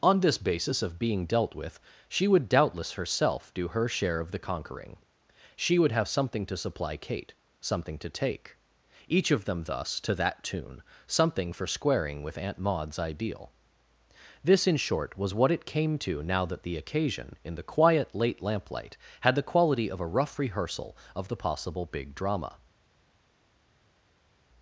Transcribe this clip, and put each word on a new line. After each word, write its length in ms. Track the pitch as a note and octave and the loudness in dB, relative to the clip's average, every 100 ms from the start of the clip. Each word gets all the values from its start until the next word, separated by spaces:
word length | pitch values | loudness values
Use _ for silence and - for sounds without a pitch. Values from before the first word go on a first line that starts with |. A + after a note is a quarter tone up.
On 180 | F3 G3 | 6 6
this 180 | F3 - | 4 4
basis 420 | G2 E2+ - - | 0 0 -2 -2
of 160 | G2 E2+ | -2 -2
being 300 | A#2 G2+ F2 | 0 0 2
dealt 260 | A#2 G#2+ | 2 0
with 260 | D2+ D2+ - - - _ | -4 -10 -12 -20 -20 _
she 200 | - G3 | 0 6
would 220 | F#3 A2+ | 4 6
doubtless 440 | B2+ C#3+ F2+ D#2+ | 4 4 0 -8
herself 600 | - F2 - D3 - - | -6 -4 2 2 0 -6
do 140 | - F2 | -4 -2
her 180 | A2+ A#2+ | 0 -2
share 320 | - F#2 E2 | 0 0 0
of 120 | E2 | -4
the 80 | F#2+ | -6
conquering: 580 | - F2 D2 - - - _ _ _ _ - | -4 -6 -6 -12 -14 -20 _ _ _ _ -20
she 220 | - - F3 | -6 2 4
would 140 | D#3 | 4
have 160 | A2+ G#2 | 4 0
something 400 | - C3+ A2 G2 | 0 0 -2 -4
to 100 | F#2 | -4
supply, 400 | G#2+ - D#2+ D2+ | -6 -4 -6 -6
Kate 380 | - G2 - - _ _ | -6 -8 -8 -20 _ _
something 400 | - G2 E2+ D#2 | -4 -2 -2 -8
to 100 | E2+ | -8
take 480 | - C3+ - - - _ _ _ - - | -4 -4 -4 -12 -20 _ _ _ -20 0
each 220 | F#3 - | 0 2
of 160 | C3 | 0
them 200 | G#2 F2 | 0 -4
thus, 340 | D2+ B1+ - - | -2 -6 -6 -6
to 160 | - | -2
that 280 | F2+ F2 - | 0 0 -2
tune, 380 | - F#2 B1+ B1+ - - | -6 -6 -8 -14 -20 -20
something 480 | - - E3 B2 F2 | -2 2 4 2 -4
for 140 | E2 F2+ | -4 -4
squaring 560 | - C#3+ B2+ D2 C#2+ | 0 2 2 0 -4
with 160 | D2+ D#2 | -8 -6
Aunt 200 | F#2+ - | -6 -2
Maud's 400 | G2 F2 D#2 E2+ | -2 -2 -4 -4
ideal. 540 | E2 D#2 A2 G#1 G#1 _ _ _ _ _ _ - - - | -6 -4 -6 -6 -14 _ _ _ _ _ _ -20 -20 -4
This 240 | D3+ F#3+ F#3 | 4 4 6
in 120 | D3+ | 2
short 400 | - F2 D2 - | 2 -2 -2 -4
was 160 | G2 | -2
what 180 | G#2 C3 | 4 4
it 140 | E3+ - | 2 -2
came 320 | D#3 D#3 D3+ | -2 0 -2
to 240 | - D2+ | -2 -4
now 240 | D#2+ F#2+ F2+ | 0 0 0
that 160 | E2+ | -4
the 160 | F2+ D#2+ | -4 -6
occasion, 580 | - D3+ D#3 - - - | -4 -2 -2 -4 -10 -12
in 120 | E2+ E2 | -10 -10
the 60 | |
quiet 520 | - - E3 D#3+ - | -4 4 6 6 0
late 260 | G2+ A#2+ - | 0 0 0
lamplight, 560 | G2+ G#2+ - A#1+ A1+ - - - | -2 -4 -4 -8 -8 -18 -20 2
had 160 | B2+ C3 | 4 4
the 60 | |
quality 480 | - F3 E3+ B2 A2 | 2 4 4 4 0
of 100 | F#2 | -2
a 60 | E2+ | 0
rough 320 | G2+ D3 - | 2 0 -2
rehearsal 580 | C3+ F#2+ E2+ - G#1 - - | -2 -2 -2 -4 -10 -14 -10
of 140 | - F#2+ | -8 -6
the 80 | A2+ | -4
possible 480 | F2 D2 - E2 | -2 -2 -4 -6
big 300 | E2+ D2 C#2 | -4 -6 -8
drama. 460 | C#2+ F#2+ G2 D2 - _ _ _ _ _ _ _ _ _ _ _ _ _ _ _ _ _ _ _ _ | -4 -2 -2 -4 -10 _ _ _ _ _ _ _ _ _ _ _ _ _ _ _ _ _ _ _ _